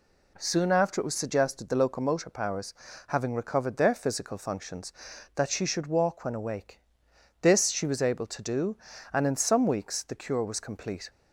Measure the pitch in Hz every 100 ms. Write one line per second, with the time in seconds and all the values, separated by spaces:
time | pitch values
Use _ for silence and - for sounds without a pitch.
0 | _ _ _ - - 165 180 185 190 -
1 | 156 - 143 143 135 - 107 127 131 127
2 | 131 160 - - 104 98 98 - - -
3 | - 143 123 117 - 139 127 107 170 240
4 | 139 - - 101 - 95 - 90 90 -
5 | - - - - 139 - 185 - 147 165
6 | 170 - 131 113 110 104 - _ _ _
7 | _ _ _ _ 165 202 - - 151 135
8 | 127 120 110 - 113 123 185 220 - -
9 | - 135 139 135 - 233 233 113 - -
10 | - 127 - 127 107 107 - 101 - 92
11 | - _ _